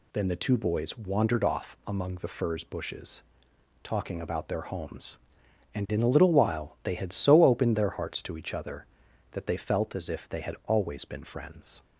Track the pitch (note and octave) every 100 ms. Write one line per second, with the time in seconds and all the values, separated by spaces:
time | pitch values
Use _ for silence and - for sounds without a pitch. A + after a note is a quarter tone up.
0 | _ G#2 F#2+ F2 - A#2+ G2 E2 E2 -
1 | F#2+ G2 A2 A#2 G2+ - - - - G2
2 | F#2 F2+ - - E2+ E2 - F2 - -
3 | - - _ _ _ _ _ _ - G#2+
4 | - E2+ E2 E2 - E2+ - F#2 D2+ -
5 | - - - _ _ _ _ A2 G2+ G#2+
6 | A#2+ C3+ F3+ D#3 G2+ D#2+ D#2 - - F2+
7 | F#2 - - D#3 D3+ A#2+ A#2+ G#2+ G#2 -
8 | E2+ - - D#2+ D#2+ E2 D2+ D2 - _
9 | _ _ _ G2+ - F2+ - G2+ A2 F#2+
10 | F2 D#2+ - E2 E2+ E2 - A2 F2 C#2+
11 | - C#2 C#2+ D2 C#2 - - - _